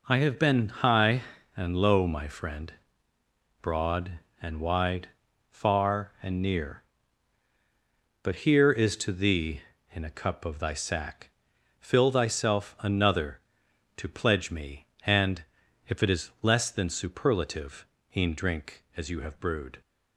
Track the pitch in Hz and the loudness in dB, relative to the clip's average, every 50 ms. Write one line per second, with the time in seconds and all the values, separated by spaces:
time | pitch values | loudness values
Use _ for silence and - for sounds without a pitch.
0 | _ - 127 131 143 151 123 - 160 147 135 123 113 101 - - - 123 117 110 | _ 0 2 2 2 0 0 2 2 4 4 2 0 -2 -2 0 2 4 6 6
1 | 107 110 120 127 - - - - _ _ _ - 90 87 90 90 98 104 101 98 | 6 4 4 0 -4 -10 -20 -20 _ _ _ -6 -4 -2 0 2 4 6 6 4
2 | 92 87 78 73 73 76 - - - 82 76 76 80 85 - _ _ _ _ _ | 4 2 -2 -4 -6 -8 -10 -8 -8 -8 -8 -8 -12 -14 -16 _ _ _ _ _
3 | _ _ _ _ _ _ _ _ _ _ _ _ - 90 82 80 80 82 85 87 | _ _ _ _ _ _ _ _ _ _ _ _ -4 -2 -2 0 0 0 -2 -2
4 | 87 95 87 78 _ _ _ _ - 85 78 78 80 82 90 92 90 90 90 90 | -4 -6 -12 -14 _ _ _ _ -10 -8 -8 -6 -2 0 0 2 2 0 -2 -4
5 | - - _ _ _ _ _ _ _ _ _ - - 107 101 101 98 101 101 104 | -8 -14 _ _ _ _ _ _ _ _ _ 0 2 4 4 4 4 2 0 -2
6 | 101 - _ _ - 95 92 90 92 98 95 85 76 69 - - _ _ _ _ | -4 -10 _ _ -6 -4 -4 -2 0 0 0 -2 -4 -6 -10 -16 _ _ _ _
7 | _ _ _ _ _ _ _ _ _ _ _ _ _ _ _ _ _ _ _ _ | _ _ _ _ _ _ _ _ _ _ _ _ _ _ _ _ _ _ _ _
8 | _ _ _ _ _ 98 92 - - 156 147 143 139 143 131 117 110 107 - - | _ _ _ _ _ -4 -4 0 2 4 6 6 6 6 4 4 2 0 0 -4
9 | - - 95 90 98 101 98 87 80 80 76 69 - - _ _ _ _ - 85 | -6 -6 -4 0 2 2 2 2 0 -4 -6 -8 -12 -20 _ _ _ _ -12 -10
10 | 78 80 - - - 98 - - - 85 76 78 80 78 78 - - - 95 80 | -10 -10 -10 -4 -4 -4 -4 -4 -8 -8 -6 -4 -6 -6 -4 -6 -6 -4 -4 -4
11 | 76 78 - _ - _ _ _ _ _ _ _ _ _ _ _ - - - 123 | -6 -10 -14 _ -20 _ _ _ _ _ _ _ _ _ _ _ -4 0 2 4
12 | 127 135 123 127 120 110 - - - 113 104 101 - - - - - 101 101 98 | 4 4 2 0 0 0 -2 -2 0 0 0 0 -2 -6 -14 -6 -2 -2 2 4
13 | 104 101 90 87 76 73 - - _ _ _ _ _ _ _ _ _ _ _ - | 4 4 4 2 -2 -4 -10 -16 _ _ _ _ _ _ _ _ _ _ _ -12
14 | - 78 - - - 120 104 92 - - 85 78 73 69 71 71 _ _ _ _ | -12 -12 -10 0 2 2 2 2 0 -6 -10 -10 -10 -12 -14 -18 _ _ _ _
15 | - - 101 101 98 95 92 - - _ _ _ _ _ _ _ _ - 104 - | 0 2 2 2 2 0 -2 -6 -10 _ _ _ _ _ _ _ _ -8 -2 0
16 | 113 95 92 80 - - _ _ - 110 113 117 - - - - 92 85 - - | 2 2 2 0 -2 -12 _ _ 2 2 2 2 0 -4 -4 -4 -4 -4 -4 -6
17 | - 87 - - - 143 117 90 78 - - 80 73 71 - - - _ _ _ | -8 -8 -10 0 0 0 2 2 -2 -4 -6 -10 -10 -10 -16 -18 -20 _ _ _
18 | _ _ _ 98 92 85 80 - - 92 82 78 - - - - _ _ _ - | _ _ _ -2 -2 -2 -2 -2 -4 -4 -4 -4 -8 -14 -20 -20 _ _ _ -12
19 | 82 82 87 76 71 76 71 _ - 87 80 76 67 65 - - _ _ _ _ | -8 -8 -8 -8 -8 -10 -10 _ -6 -4 -4 -4 -8 -14 -18 -20 _ _ _ _
20 | _ _ _ | _ _ _